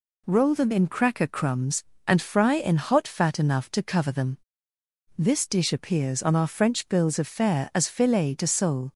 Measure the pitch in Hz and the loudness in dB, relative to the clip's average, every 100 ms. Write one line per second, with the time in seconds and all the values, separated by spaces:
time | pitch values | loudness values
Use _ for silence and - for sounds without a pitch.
0 | _ _ - 202 277 294 247 214 175 - | _ _ 0 2 2 2 2 2 0 2
1 | 247 - 156 - 147 127 131 - - - | 0 0 -4 0 -2 0 -2 -4 -8 -8
2 | - 180 - 208 220 302 - 160 - 277 | 2 2 2 2 2 2 0 -2 2 0
3 | - - 165 - 147 135 - - - 185 | 0 -2 -2 2 0 0 -2 -6 -2 -2
4 | 143 135 131 135 _ _ _ _ _ _ | 0 -2 -4 -6 _ _ _ _ _ _
5 | _ - 170 294 - 196 160 147 - 170 | _ -2 0 0 0 -2 0 -4 -2 -2
6 | 135 131 160 160 160 - 214 240 - 185 | -2 -2 0 0 0 0 0 0 -2 0
7 | 165 151 151 - 220 147 135 185 - - | 0 0 -6 -2 0 0 -2 -4 -4 0
8 | 247 220 147 139 170 - 180 135 131 | 2 2 0 -2 -4 0 0 -2 -4